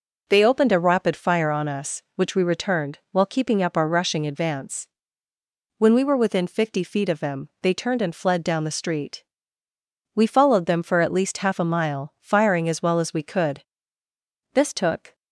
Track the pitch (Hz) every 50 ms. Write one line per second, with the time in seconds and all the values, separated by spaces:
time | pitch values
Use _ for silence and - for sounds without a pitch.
0 | _ _ _ _ _ _ 202 202 208 233 269 - 285 233 196 175 170 180 175 190
1 | _ 175 151 - - 185 175 170 160 151 151 147 151 147 139 139 143 - - -
2 | _ _ _ - 185 - - 190 180 170 170 - - - 185 165 147 139 143 _
3 | _ _ - 185 196 _ - 262 247 - 226 196 180 175 - 175 156 156 170 170
4 | 185 - - 160 151 147 143 143 170 165 147 139 135 - - - - _ _ _
5 | _ _ _ _ _ _ _ _ _ _ _ _ _ _ _ _ 214 220 226 254
6 | 269 277 285 254 233 208 - 190 180 175 - - 220 220 - 190 175 - - 208
7 | 202 190 165 156 160 143 139 135 147 - _ _ - 185 185 - - 240 254 247
8 | 214 170 165 - - 190 180 175 156 180 165 160 156 156 - - - 185 165 151
9 | 143 - - - _ _ _ _ _ _ _ _ _ _ _ _ _ _ _ _
10 | _ _ _ 208 220 214 - 262 277 285 240 190 170 - 175 170 170 - 185 170
11 | 170 - 170 185 196 - - - 196 190 190 - 175 165 170 170 160 151 143 139
12 | 135 - _ _ _ - 208 202 220 214 180 170 165 165 160 - - 170 170 170
13 | 165 - - 165 147 - - 196 170 147 139 - _ _ _ _ _ _ _ _
14 | _ _ _ _ _ _ _ _ _ _ _ 254 294 - - - 202 170 - -
15 | _ - _ _ _ _